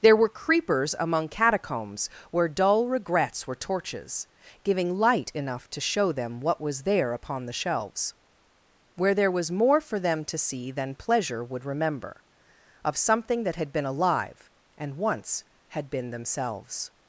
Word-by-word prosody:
There 220 0 +11
were 225 0 +5
creepers 315 - +2
among 160 -1 0
catacombs 120 - +1 0.2
where 170 0 +3
dull 200 +9 +4
regrets 205 -14 0
were 130 - -5
torches, 185 +8 -5 0.4
Giving 185 -3 +1
light 225 +2 +4
enough 135 -4 -6
to - - -7
show 200 +5 +2
them 120 -5 -5
what 165 +6 0
was 145 -3 -4
there 180 -11 +2
upon 130 +1 -6
the 120 - -8
shelves - - -2 0.8
Where 195 +3 +4
there 200 -1 +4
was 175 -2 -1
more 240 +11 +6
for 270 -10 -4
them 165 -4 0
to 160 - -4
see 130 -4 -1
than 135 0 -5
pleasure 170 - 0
would 125 +1 -8
remember 145 -2 -4 0.6
Of - - -1
something 230 +1 +3
that 175 -3 -2
had 155 -4 -4
been 150 -3 -1
alive 160 +6 0 0.3
and 145 -1 -8
once 220 +3 -1 0.2
had 150 -5 -7
been 130 -4 -4
themselves. 120 -3 -4
160 Hz, 160 wpm, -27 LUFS, 135-200 Hz, 0.8 s, There